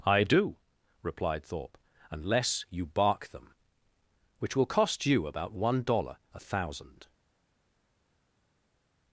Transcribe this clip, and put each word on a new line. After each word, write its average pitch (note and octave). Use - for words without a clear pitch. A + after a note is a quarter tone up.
"I G2+
do," C3
replied D#2+
Thorpe, D2+
"unless G2
you F2+
bark G2
them; C2
which -
will C3
cost -
you A2+
about E2
one A#2
dollar F#2+
a -
thousand. D2+